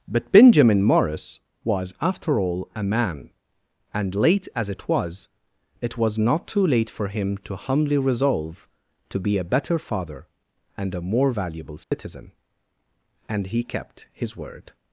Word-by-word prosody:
But 120 +2 -3
Benjamin 145 - +9
Morris 80 -7 +1 0.2
was, 95 -4 -2
after 165 - 0
all, 90 -1 -3
a 110 - -5
man; 100 - -2 0.6
and 100 -2 -3
late 175 - +3
as 115 -4 -2
it 100 - -9
was, 85 +3 -2 0.5
it 120 0 -6
was 110 -2 0
not 120 +9 +1
too 200 -2 +1
late 115 -8 +2
for 105 -1 -5
him 100 -1 -3
to 100 -1 -9
humbly 145 +8 0
resolve 130 - -1 0.4
to 95 - -4
be 105 +2 0
a 95 - -2
better 135 - 0
father, 90 - -7 0.5
and 95 -2 -4
a 90 - -5
more 120 +10 +1
valuable 80 - -6
citizen. - - -8 1.0
And 105 -3 -3
he 115 +4 -2
kept 120 - -9
his - - -7
word. - - -13
105 Hz, 155 wpm, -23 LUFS, 95-130 Hz, 1.0 s, Benjamin